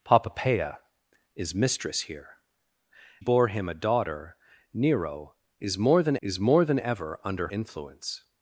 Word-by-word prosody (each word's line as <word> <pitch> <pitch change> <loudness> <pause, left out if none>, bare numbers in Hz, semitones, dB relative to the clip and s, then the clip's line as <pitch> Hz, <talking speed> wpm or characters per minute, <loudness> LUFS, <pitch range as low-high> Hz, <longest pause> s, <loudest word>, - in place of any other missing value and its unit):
Poppaea - - +3 0.6
is 90 0 -5
mistress 130 +5 +1
here, - - -13 0.8
bore 125 0 +4
him 105 -4 -4
a 85 - -5
daughter, 80 -3 -2 0.4
Nero 110 - -1 0.3
is 100 -2 -3
more 145 - +6
than 150 -4 +1
is 95 -2 -4
more 145 +12 +6
than 145 -4 +2
ever 115 -10 -5
under 95 -2 -3
influence. 100 -8 -8
105 Hz, 130 wpm, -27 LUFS, 90-130 Hz, 0.8 s, more